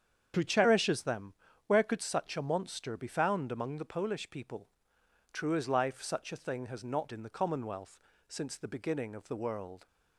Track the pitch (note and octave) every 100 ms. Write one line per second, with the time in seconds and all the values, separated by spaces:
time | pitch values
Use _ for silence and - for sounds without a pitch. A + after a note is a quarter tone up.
0 | _ _ _ F3+ D#3+ A3+ G3 A3 - D3
1 | - A2 G2 - _ _ - G3+ G#3+ A3+
2 | - E3 - E3+ C#3 E3+ F#3 - - A2
3 | A#2+ - E3+ G3+ B2+ A#2+ A#2+ D3+ D#3+ E3+
4 | G#3+ F#3+ - C#3+ A#2 A2 G2+ _ _ _
5 | _ _ _ - D3+ E3 B2 C3 C3 -
6 | - D#3+ - - - B2+ A#2+ A#2+ A#2+ C#3
7 | - A2 A2 - F#3 D3+ A2 G2 F#2+ -
8 | _ _ _ - C#3 - A2+ C3+ D#3+ D3+
9 | A2+ G#2+ - A#2 A#2 G#2+ F#2 F#2 - _
10 | _